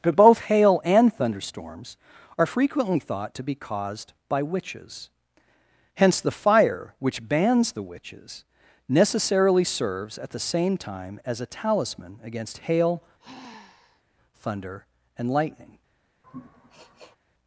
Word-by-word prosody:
But 170 0 +1
both 225 +3 +9
hail 210 -4 +4
and 220 +6 +6
thunderstorms 110 -6 -7 0.4
are 165 - +4
frequently 255 - 0
thought 105 -4 -8
to 130 - -9
be 140 +1 -5
caused 105 -4 -9 0.2
by 140 0 -1
witches; 180 +5 -9 0.9
hence 190 -2 +4
the - - -1
fire 210 +2 +3
which 130 -3 -4
bans 235 - +2
the 105 - -9
witches 85 -2 -16 0.4
necessarily 190 - +3
serves 100 - -4
at - - -12
the 120 - -10
same 175 +6 -1
time 100 - -12
as 120 -1 -6
a 125 - -7
talisman 110 - -4
against 115 -1 -10
hail, 170 +1 0 1.3
thunder, 95 -3 -10 0.3
and 120 - -4
lightning. 150 +3 -4
150 Hz, 115 wpm, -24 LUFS, -, 1.3 s, both